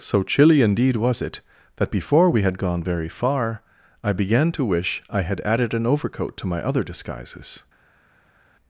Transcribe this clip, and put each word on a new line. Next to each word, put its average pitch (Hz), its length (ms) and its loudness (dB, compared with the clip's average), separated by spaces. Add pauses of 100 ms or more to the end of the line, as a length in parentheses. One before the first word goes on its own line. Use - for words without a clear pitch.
So 98 220 0
chilly 151 400 4
indeed 117 320 2
was 120 260 0
it 80 200 -8 (340)
that - 160 0
before 156 400 4
we 120 120 4
had 92 160 2
gone 87 240 -2
very 82 280 -2
far 120 520 -2 (400)
I 104 120 0
began 107 380 2
to 143 120 -2
wish 90 460 -2
I 104 100 0
had 87 220 -2
added 113 320 0
an 113 120 0
overcoat 120 520 -2
to - 80 -6
my 87 160 -2
other 135 200 0
disguises. - 840 -10 (1040)